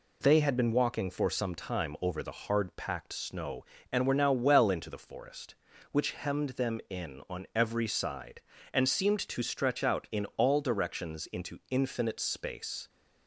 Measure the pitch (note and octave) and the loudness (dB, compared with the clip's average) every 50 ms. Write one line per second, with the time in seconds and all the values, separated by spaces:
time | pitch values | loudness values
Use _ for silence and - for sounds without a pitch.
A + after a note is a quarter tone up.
0 | _ _ _ _ - C#3+ D3+ D#3+ D3 D3 B2+ B2 A#2+ A#2 A2+ B2 B2 A#2+ - A2+ | _ _ _ _ 4 6 6 6 6 4 2 2 2 4 4 2 2 2 0 -2
1 | G2 F#2 - - G#2 F#2 - - G2+ F#2 F2 - - - A#2+ G#2 E2+ D2 D2 - | -4 -4 0 0 0 0 0 -2 -2 -2 -4 -6 -6 -4 -2 -2 -2 -2 -4 -2
2 | - F2+ D#2+ D2+ C#2 C#2 C2+ - - - G#2 G#2 G2+ F#2 _ - - - F2+ E2+ | -2 -2 -2 -2 -6 -6 -8 -10 -4 0 2 2 2 0 _ -8 -6 -4 -4 -6
3 | _ _ - - - - - F#2 E2 D2 C2 B1+ - - - - - _ - B2 | _ _ -10 -8 -8 -6 -6 -4 -4 -4 -6 -8 -10 -16 -20 -20 -10 _ 0 2
4 | B2+ C3+ C3+ C#3 C#3+ C#3+ C3+ B2 A#2+ C#3+ D3 C#3 A#2 G2+ F#2 E2 D#2+ D#2+ C#2 - | 2 4 4 4 4 4 4 4 4 6 8 8 8 6 2 0 -2 -8 -12 -12
5 | - _ C2+ B1+ A#1 - - - - - - _ _ _ - - - _ - C#3+ | -12 _ -12 -12 -12 -12 -14 -16 -16 -16 -20 _ _ _ -20 -20 -20 _ -2 0
6 | C#3 - - - - D3 C#3+ D3 D3 C3+ B2+ - B2 A#2 A2+ A2 - _ F#2+ F#2 | 0 0 -8 -4 -2 -2 0 0 -2 -2 -2 -2 0 0 0 -2 -4 _ -6 -6
7 | F2 D2 C2+ C2+ - - F2+ F2+ F#2 - _ A2+ A#2 A2 A2+ A#2 A#2 G#2 - - | -6 -6 -8 -12 -8 -6 -6 -6 -6 -2 _ 2 2 2 2 -2 -2 0 -2 -2
8 | - D#2 C#2 - A#2 - - - _ _ - - - - - C3 C3 B2+ - - | -2 -2 -4 -6 -10 -12 -16 -18 _ _ -20 -20 -20 -2 0 2 2 2 2 2
9 | F#3 G3+ G#3 G3+ - - - - A#2 - - - C#3 C3 A#2+ - - B2+ G#2 - | 2 2 2 2 -2 -6 -4 -4 -4 -4 -2 0 0 0 0 0 0 0 0 0
10 | - - - G#2 G2+ - _ - A#2 C3 C#3+ D3 C#3 C3 A#2 G2 F2+ E2+ - - | -2 -4 -4 -4 -4 -2 _ 2 4 4 4 2 2 2 2 2 0 -2 -2 -6
11 | F#2 E2 D#2+ D#2+ - - - F2+ F2+ - F2+ - _ _ B2+ C3 C3+ B2 - - | -6 -4 -4 -6 -8 -6 -6 -6 -6 -6 -10 -12 _ _ 0 0 0 0 0 -2
12 | A#2 A2+ A2 - - - - - - C#2+ A#1+ A#1 - - - - - _ _ _ | -2 -2 -2 -4 -6 -6 -6 -4 -6 -8 -8 -8 -10 -10 -10 -10 -12 _ _ _
13 | _ _ _ _ _ | _ _ _ _ _